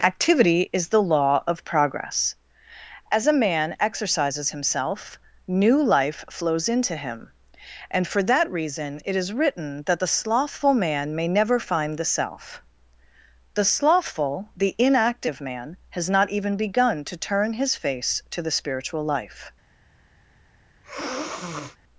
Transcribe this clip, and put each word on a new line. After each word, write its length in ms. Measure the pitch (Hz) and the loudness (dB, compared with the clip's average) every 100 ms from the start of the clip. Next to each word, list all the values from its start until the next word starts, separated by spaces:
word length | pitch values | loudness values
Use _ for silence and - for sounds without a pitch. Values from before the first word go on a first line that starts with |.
Activity 640 | 185 - - 311 185 170 180 | 2 2 2 6 6 4 2
is 140 | 190 165 | -2 2
the 140 | 214 | 2
law 420 | 190 151 139 139 | 4 4 4 2
of 180 | - 170 | 0 -4
progress; 720 | - 160 147 - - - - - _ _ - - - - _ | -2 2 2 0 -6 -4 -4 -6 _ _ -20 -20 -20 -20 _
as 160 | 220 240 | 2 4
a 120 | 302 | 4
man 380 | 208 160 160 - | 4 2 0 0
exercises 720 | 220 220 202 - 143 143 147 | -2 0 -2 0 0 0 -6
himself, 720 | 147 143 139 139 202 - - - - | -4 -4 -2 -2 -4 -10 -20 -20 -16
new 340 | - 185 202 277 | -2 2 4 4
life 420 | 277 151 139 - - | 6 4 2 -4 -14
flows 400 | - 170 165 165 | -4 0 0 0
into 300 | 240 240 156 | 0 -2 -4
him, 340 | 139 113 - _ _ - - - - | -6 -10 -14 _ _ -20 -20 -20 -6
and 160 | - 180 | -4 0
for 160 | 202 | 0
that 260 | 190 269 339 | 2 2 2
reason 500 | 170 156 143 147 147 | -2 -6 -6 -8 -8
it 100 | - | -4
is 160 | 190 180 | -4 -4
written 520 | 226 311 - 147 143 | 0 -2 -2 -8 -6
that 180 | 147 175 | -2 0
the 80 | 180 | 0
slothful 680 | - 220 226 294 - 277 | -2 0 0 0 2 2
man 440 | 262 170 147 147 156 | 4 2 0 -2 -2
may 100 | 170 | 2
never 320 | 190 214 240 | 2 4 0
find 380 | - 170 151 156 | 0 -2 0 -2
the 80 | |
Self. 580 | 160 - 113 - - - _ _ _ _ - _ - _ _ | -2 -2 -4 -6 -18 -20 _ _ _ _ -20 _ -20 _ _
The 100 | - | -2
slothful, 880 | 196 - 285 359 - - 139 151 214 - | 0 2 4 4 2 -2 -2 -2 -8 -2
the 200 | 196 - | -2 2
inactive 640 | 262 262 226 240 165 135 | 4 4 2 0 -6 -4
man 360 | 135 123 127 180 - | -8 -8 -10 -14 -10
has 200 | 185 165 | -6 2
not 220 | 196 196 | 2 4
even 240 | 202 202 | 0 -2
begun 480 | 196 214 247 247 160 | -2 0 2 2 0
to 140 | 143 170 | -6 -10
turn 380 | - 202 214 | -2 0 0
his 200 | 220 269 | -2 -2
face 480 | - 147 127 - - - | -2 -4 -4 -4 -6 -6
to 100 | - | -6
the 120 | 160 | -4
spiritual 500 | - - 131 - 160 | -4 -4 -6 -4 -4
life. 480 | 151 139 104 - - _ _ _ _ _ _ _ _ _ _ _ _ _ - - 254 254 302 277 180 156 135 - _ | -2 -2 -4 -16 -18 _ _ _ _ _ _ _ _ _ _ _ _ _ -16 -10 -8 -6 -8 -8 -8 -8 -10 -18 _